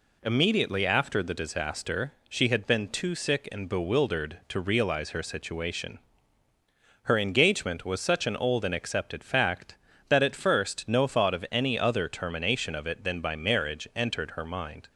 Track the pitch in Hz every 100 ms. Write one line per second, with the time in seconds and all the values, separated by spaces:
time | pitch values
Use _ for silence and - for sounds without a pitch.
0 | _ _ 104 120 185 120 - 98 95 113
1 | 139 107 87 82 78 - 76 - - 87
2 | 139 _ _ - 123 117 101 113 104 -
3 | 180 170 - 143 - 101 92 92 85 127
4 | 135 85 76 80 _ 98 90 113 101 78
5 | 76 82 - 82 - 82 85 - - -
6 | _ _ _ _ _ _ _ _ _ _
7 | - 113 101 98 175 208 95 85 92 92
8 | - 175 117 104 127 123 98 87 - 101
9 | - 80 - 135 104 90 - - _ -
10 | _ 139 139 - 190 131 98 - - 120
11 | 135 120 98 90 87 120 135 120 113 110
12 | 82 - 90 82 90 123 - 78 78 78
13 | 92 90 80 78 85 113 76 76 - 110
14 | 117 - 78 - 80 90 78 76 -